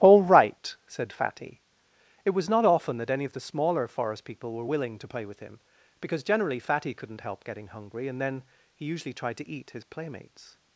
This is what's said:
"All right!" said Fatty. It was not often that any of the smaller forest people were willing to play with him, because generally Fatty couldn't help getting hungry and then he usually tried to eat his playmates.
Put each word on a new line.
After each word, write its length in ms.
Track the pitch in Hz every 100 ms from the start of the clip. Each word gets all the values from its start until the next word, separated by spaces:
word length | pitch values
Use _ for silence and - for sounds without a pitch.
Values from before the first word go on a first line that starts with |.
"All 220 | 185 202
right!" 520 | 180 175 107 - - - _
said 260 | - 117
Fatty. 480 | - 117 - - - _ _ _ _ _ _
It 60 | 202
was 180 | 190 175
not 160 | 220
often 320 | 220 165 - 120
that 140 | 117
any 120 | 135
of 100 | 139
the 60 | 131
smaller 480 | - 143 160 165 120
forest 380 | - 113 110
people 260 | - 110 123
were 140 | 113
willing 340 | 120 151 123 107
to 100 | 113
play 180 | 123
with 140 | 104 101
him, 200 | 110 104 _ _ _ _
because 220 | - 165
generally 360 | 131 214 185 127
Fatty 340 | - 147 147
couldn't 280 | 117 110 110
help 220 | 113 98
getting 260 | - 104 101
hungry 380 | 113 104 113 135
and 140 | 127
then 220 | 135 135 127 _ _
he 100 | _
usually 280 | 151 165 139
tried 240 | 120 123 113
to 120 | 147
eat 220 | 135 -
his 140 | 120
playmates. 720 | - - 160 110 - - - _ _